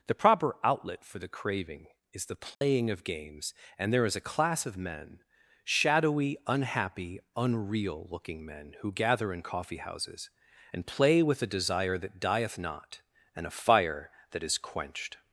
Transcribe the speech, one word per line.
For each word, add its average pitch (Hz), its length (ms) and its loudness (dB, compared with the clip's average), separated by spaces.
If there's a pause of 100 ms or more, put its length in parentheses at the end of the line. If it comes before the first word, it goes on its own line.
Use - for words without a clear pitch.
The 147 80 0
proper 170 480 6
outlet 113 400 0
for - 160 -12
the 90 80 -8
craving 90 600 -6 (260)
is - 120 -8
the 95 100 -8
playing 131 540 0
of 101 140 -4
games, 76 500 -8 (240)
and 104 160 0
there 123 120 4
is 101 100 0
a 98 60 -4
class 160 440 0
of 104 120 -8
men 80 440 -8 (420)
shadowy, 147 760 2 (100)
unhappy, 104 720 0 (160)
unreal 104 760 0
looking 82 360 -8
men 76 360 -14
who 104 100 -2
gather 110 400 2
in 87 100 -6
coffee 90 360 -6
houses, - 520 -10 (440)
and 90 140 -8
play 156 340 6
with 147 220 2
a 117 40 0
desire 92 520 0
that 95 200 -10
dieth 104 380 0
not, 82 440 -8 (340)
and 85 100 -6
a 85 60 -8
fire 82 600 4 (200)
that 82 120 -6
is 78 140 -2
quenched. - 640 -8 (140)